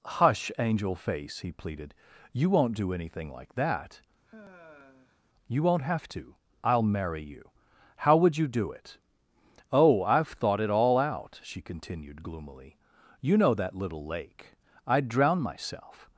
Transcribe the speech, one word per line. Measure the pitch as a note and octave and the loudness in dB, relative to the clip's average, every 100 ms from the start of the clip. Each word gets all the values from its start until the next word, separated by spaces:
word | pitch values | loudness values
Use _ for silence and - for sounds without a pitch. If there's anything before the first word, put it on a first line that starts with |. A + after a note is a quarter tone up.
"Hush, | - - E3 A2 - - | -10 4 4 4 -6 -2
Angel | A#2 A2 G2+ | 0 0 0
Face," | F2+ - D2 D2 - | -4 -4 -6 -6 -10
he | F2+ | -10
pleaded. | - F2 D2+ D2 - _ - - | -10 -10 -10 -12 -16 _ -20 -12
"You | A#2+ F3+ | -2 2
won't | F#3+ B2 | 4 2
do | A2 F#2+ | 0 -2
anything | F2+ E2 - D#2 | -2 -6 -8 -10
like | B1+ - | -12 -12
that. | - D#3 A2 - - _ _ _ A3 G3 F3+ D#3+ D3 C3+ C3 _ _ _ _ _ | -4 -2 -4 -6 -20 _ _ _ -20 -20 -20 -20 -20 -20 -20 _ _ _ _ _
You | B2 | 0
won't | E3+ F3 | 2 0
have | C3+ E3 - | 0 -4 -6
to. | - - _ _ _ | -14 -14 _ _ _
I'll | A2+ A#2+ | 2 4
marry | G#2+ G2+ F#2 D#2+ | 4 0 -2 -6
you | D2+ C2 - _ _ _ _ | -10 -16 -20 _ _ _ _
How | - D3 D#3+ | -2 4 6
would | F3 D3+ | 6 2
you | D3 | -2
do | A#2 F2+ | 0 -4
it?" | C2 - - _ _ _ _ _ _ _ | -8 -18 -20 _ _ _ _ _ _ _
"Oh, | C3 D#3+ A2 | 6 6 6
I've | F#2 C3+ D#3+ | 4 2 0
thought | - G#2+ G2+ | -2 0 0
it | A2 | 0
all | G#2 A#2+ B2+ | 2 4 2
out," | D3 G#2 - - | 0 -4 -10 -18
she | - - | -14 -14
continued | - E2+ - E2+ D2 D2 | -10 -12 -8 -10 -10 -12
gloomily. | D#2+ D#2+ D2 C2 C2+ _ _ _ _ _ | -12 -10 -12 -16 -20 _ _ _ _ _
"You | B2+ G#3+ | 2 4
know | F3+ | 4
that | G2+ F#2 F#2+ | 2 -2 -4
little | F#2 D#2+ | -6 -6
lake. | D2 E2 C#2 - - _ _ _ - | -8 -8 -8 -18 -20 _ _ _ -2
I'd | C3 C3 | -2 0
drown | A#2 C#3+ F3+ | 2 2 2
myself." | A2 - - F2+ - - - | -4 -8 -12 -14 -16 -20 -20